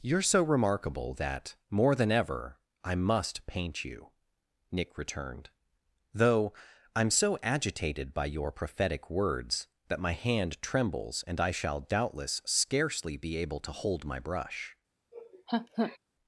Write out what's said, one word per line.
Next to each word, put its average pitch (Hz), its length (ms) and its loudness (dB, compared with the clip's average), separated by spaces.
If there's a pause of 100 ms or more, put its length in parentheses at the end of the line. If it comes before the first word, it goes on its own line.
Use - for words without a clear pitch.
"You're 170 200 2
so 190 180 6
remarkable 98 720 2
that, 69 420 -4 (120)
more 117 240 6
than 120 180 4
ever, 67 460 0 (260)
I 90 120 0
must 95 500 2
paint - 400 -6
you," - 240 -12 (640)
Nick - 260 -2
returned, 71 540 -8 (600)
"though 110 420 4 (420)
I'm 113 160 4
so 208 320 2
agitated 87 680 -2
by 71 140 -2
your 73 260 -2
prophetic 82 600 -2
words 78 560 -2 (220)
that 80 100 -2
my 87 140 0
hand 101 480 0
trembles 90 640 -2
and 87 160 0
I 87 80 4
shall 73 320 -2
doubtless 71 640 -2
scarcely 131 720 0
be 80 200 -4
able 76 220 -4
to - 120 -10
hold 90 340 -2
my 67 140 -4
brush. - 580 -8 (1500)